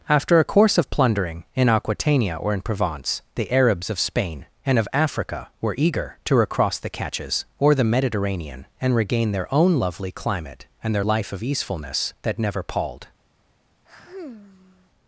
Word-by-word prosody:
After 150 Hz, +3 st, +5 dB
a 160 Hz, -, +4 dB
course 205 Hz, 0 st, +5 dB
of 175 Hz, -, +3 dB
plundering 100 Hz, -, 0 dB
in 130 Hz, -1 st, +4 dB
Aquitania 110 Hz, -, +1 dB
or 105 Hz, +5 st, -2 dB
in 100 Hz, -, -3 dB
Provence, 90 Hz, -, -2 dB
the -, -, -4 dB
Arabs 115 Hz, -9 st, +3 dB
of 105 Hz, -5 st, -3 dB
Spain 85 Hz, -, -2 dB, 0.2 s
and 135 Hz, -2 st, +3 dB
of 110 Hz, -, 0 dB
Africa 145 Hz, 0 st, -1 dB
were -, -, -1 dB
eager 155 Hz, +3 st, -1 dB
to -, -, +3 dB
recross -, -, +2 dB
the -, -, -7 dB
Catches -, -, -3 dB
or 150 Hz, +1 st, +6 dB
the 130 Hz, -, +2 dB
Mediterranean, 100 Hz, -, -1 dB
and 130 Hz, -1 st, +1 dB
regain 115 Hz, 0 st, +1 dB
their 95 Hz, -3 st, -4 dB
own 165 Hz, +1 st, +5 dB
lovely 95 Hz, -3 st, -3 dB
climate, 80 Hz, -11 st, -6 dB, 0.2 s
and 110 Hz, 0 st, -1 dB
their 100 Hz, -1 st, 0 dB
life 110 Hz, 0 st, 0 dB
of 100 Hz, -, -7 dB
easefulness 95 Hz, -, -2 dB
that -, -, -3 dB
never 105 Hz, -2 st, -2 dB
palled. -, -, -5 dB
110 Hz, 160 wpm, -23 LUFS, 95-130 Hz, 0.2 s, or